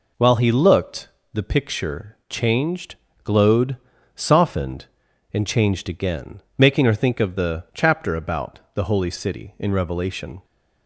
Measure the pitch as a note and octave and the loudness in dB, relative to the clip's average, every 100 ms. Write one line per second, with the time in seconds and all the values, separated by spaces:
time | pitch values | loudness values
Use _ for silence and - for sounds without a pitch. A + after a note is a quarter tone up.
0 | _ _ A#2+ A#2 A#2+ A#2 F#3 G#2+ - - | _ _ 2 4 2 4 4 4 2 -14
1 | - _ _ G#2+ - C#3+ - - E2+ D2 | -18 _ _ -8 -2 -2 -2 -8 -6 -8
2 | G#2 _ _ - A#2 A#2 D#3 F3+ - - | -12 _ _ -4 0 0 -2 -6 -12 -20
3 | _ _ - G#2+ G#2 A2+ B2+ B2+ _ _ | _ _ 0 4 6 4 2 -4 _ _
4 | _ - - D#3 E3+ - C2 C2 - _ | _ -12 2 2 4 -2 -6 -8 -16 _
5 | _ _ _ G#2+ G#2 A#2+ G#2 F#2+ - F2 | _ _ _ -4 -2 0 0 0 -6 -6
6 | F#2+ D#2+ - G2+ _ - C3+ C#3 B2 G#2+ | -4 -4 -10 -18 _ 2 4 4 2 2
7 | C3 A#2+ G2+ F#2 F2 E2 - - D#3+ D#3 | 0 0 -4 -2 -2 -4 -10 -2 0 0
8 | - E2 D#2+ D#2 C2 - _ - G2 G#2 | -2 -4 -4 -6 -6 -14 _ -6 -2 0
9 | F2+ - G2+ - - _ G#2 G2 E2+ F2 | -2 -4 -6 -6 -14 _ -2 -2 -2 -4
10 | F#2 - - F#2 _ _ _ _ | -4 -6 -12 -14 _ _ _ _